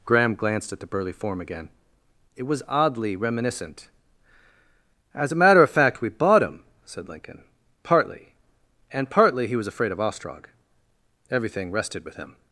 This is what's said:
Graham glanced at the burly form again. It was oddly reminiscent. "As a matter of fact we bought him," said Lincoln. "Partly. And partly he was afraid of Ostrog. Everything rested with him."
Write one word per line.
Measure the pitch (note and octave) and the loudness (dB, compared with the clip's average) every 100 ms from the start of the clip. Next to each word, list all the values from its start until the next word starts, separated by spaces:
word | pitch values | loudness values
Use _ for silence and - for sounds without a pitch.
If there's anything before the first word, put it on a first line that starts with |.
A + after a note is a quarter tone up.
Graham | - A#2 A#2+ | 2 2 2
glanced | G2+ G#2+ G#2+ - | 0 -2 -2 -6
at | G2 | -14
the | F2+ | -8
burly | G2 F#2 | -6 -6
form | - G#2+ F#2 | -6 -6 -6
again. | E2+ E2 E2 _ _ _ _ _ _ | -8 -12 -12 _ _ _ _ _ _
It | - | -12
was | C3 C#3+ - | -6 -6 -4
oddly | C#3+ D#3 A#2 A2 | 0 0 0 -6
reminiscent. | F#2 A#2 A#2 A#2+ - E2 D2+ - _ _ _ _ _ _ _ _ _ _ _ _ | -4 -4 -2 -4 -6 -12 -14 -20 _ _ _ _ _ _ _ _ _ _ _ _
"As | C#3+ C#3+ | -6 -4
a | E3 | 4
matter | F#3 F#3+ | 6 8
of | D3 | 6
fact | D#3+ C3+ - | 4 2 2
we | A2+ | -8
bought | - E3+ G#3+ | 0 4 4
him," | G2 D2 _ _ | 4 -6 _ _
said | - - F2 | -16 -14 -12
Lincoln. | D#2+ - - _ _ _ _ | -16 -16 -20 _ _ _ _
"Partly. | - E3+ F#2 E2 - _ _ _ _ _ _ | 2 2 2 -10 -20 _ _ _ _ _ _
And | C3+ C3 | -6 0
partly | G3+ A3 B2+ A2+ | 4 4 2 -4
he | A#2+ | -4
was | G2+ | -4
afraid | - A2+ | -4 -4
of | F2+ | -2
Ostrog. | G#2+ - D#2+ D2+ - _ _ _ _ _ _ _ _ | -4 -6 -14 -14 -20 _ _ _ _ _ _ _ _
Everything | B2+ A2+ G2+ F#2 | -4 -4 -6 -6
rested | G2+ - F2+ | -6 -6 -10
with | D#2+ - | -12 -16
him." | D2 _ _ | -18 _ _